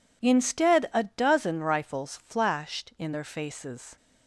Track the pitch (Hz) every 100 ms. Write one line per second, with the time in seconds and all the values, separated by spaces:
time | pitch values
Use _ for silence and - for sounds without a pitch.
0 | _ _ 240 254 247 - 330 330 247 226
1 | 208 - 254 302 180 165 156 151 151 135
2 | 143 - _ 226 220 151 151 - - _
3 | 160 151 151 - 151 - 139 120 - -
4 | _ _